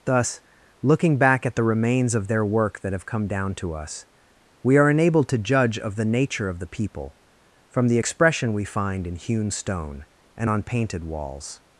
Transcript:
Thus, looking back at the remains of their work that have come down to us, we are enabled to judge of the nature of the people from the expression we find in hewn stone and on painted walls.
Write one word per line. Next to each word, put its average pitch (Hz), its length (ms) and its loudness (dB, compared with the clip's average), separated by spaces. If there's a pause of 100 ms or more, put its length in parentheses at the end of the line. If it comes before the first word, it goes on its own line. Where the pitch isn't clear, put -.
Thus, 123 360 0 (400)
looking 151 360 4
back 131 280 4
at 123 100 -2
the 120 80 2
remains 117 520 2
of 98 120 0
their 110 180 2
work 104 340 0
that 95 140 -4
have 95 120 -6
come 107 220 -4
down 98 280 -4
to 87 180 -6
us, 78 320 -12 (580)
we 131 140 6
are 143 120 6
enabled 160 400 4
to 131 80 0
judge 117 400 2
of 107 180 -8
the 107 100 -2
nature 117 440 0
of 90 100 -6
the 87 80 -8
people 76 480 -8 (520)
from 123 200 0
the 120 120 4
expression 135 560 0
we 104 120 -2
find 95 420 -4
in 87 100 -8
hewn 107 340 -4
stone 76 540 -8 (320)
and 110 140 -2
on 107 140 -2
painted 110 400 -4
walls. 73 580 -10 (200)